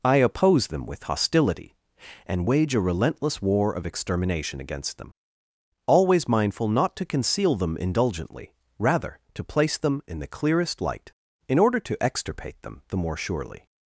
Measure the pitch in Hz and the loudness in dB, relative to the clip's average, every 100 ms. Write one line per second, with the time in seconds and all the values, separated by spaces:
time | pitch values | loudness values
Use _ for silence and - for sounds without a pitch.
0 | 127 135 123 - 190 165 - 73 - - | 4 4 4 4 4 4 2 -6 -8 -10
1 | - 73 - 165 127 85 - _ _ _ | -6 -4 0 2 2 -2 -10 _ _ _
2 | - - - 90 90 143 156 127 90 87 | -20 -20 -6 -2 2 2 2 2 0 0
3 | 127 - 151 - 98 101 104 92 87 - | 0 -2 -6 -2 0 2 2 -2 -8 -8
4 | - 90 90 82 - 69 67 71 - - | -4 -2 0 -2 -6 -10 -8 -8 -8 -12
5 | - _ _ _ _ _ _ _ - 156 | -18 _ _ _ _ _ _ _ 4 4
6 | 190 180 135 113 104 - 110 113 180 - | 6 4 4 2 2 0 0 2 0 -4
7 | 185 143 117 - 196 110 87 80 92 90 | -4 -2 0 2 2 2 0 0 -2 2
8 | 123 85 - - - _ _ - 107 160 | 0 -2 -10 -14 -16 _ _ -2 0 0
9 | - - _ - - 151 151 - 147 139 | -4 -12 _ -10 -2 0 0 0 -2 -2
10 | - 160 139 - 151 165 175 - 80 55 | -4 -10 -8 -4 0 0 -2 -4 -4 -4
11 | - _ _ _ - 135 226 233 - 107 | -14 _ _ _ -2 4 4 2 -4 -2
12 | 123 - - - - - 55 55 _ 95 | -2 -2 -8 -10 -12 -12 -16 -16 _ -4
13 | 82 78 - 82 57 - _ _ | -2 -4 -4 -6 -6 -14 _ _